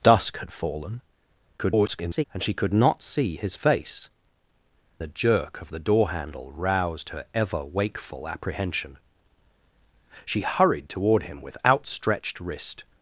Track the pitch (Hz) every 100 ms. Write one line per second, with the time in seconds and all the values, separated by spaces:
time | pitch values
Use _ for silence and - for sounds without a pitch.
0 | 113 110 - - - - 80 76 78 120
1 | _ _ _ _ _ - 92 87 82 -
2 | 85 85 151 - - - 95 101 127 -
3 | - - 113 80 98 - 151 104 - -
4 | - _ _ _ _ _ _ _ _ _
5 | 78 - 117 104 69 - 73 78 80 107
6 | 90 82 73 67 65 76 92 95 87 82
7 | - 78 - 113 104 80 71 90 104 -
8 | - 67 78 85 98 - 92 - 69 67
9 | _ _ _ _ _ _ _ _ _ _
10 | _ - - 110 - - 185 78 71 95
11 | 101 110 - 71 69 - - 139 - -
12 | - 107 - - 87 76 - - - _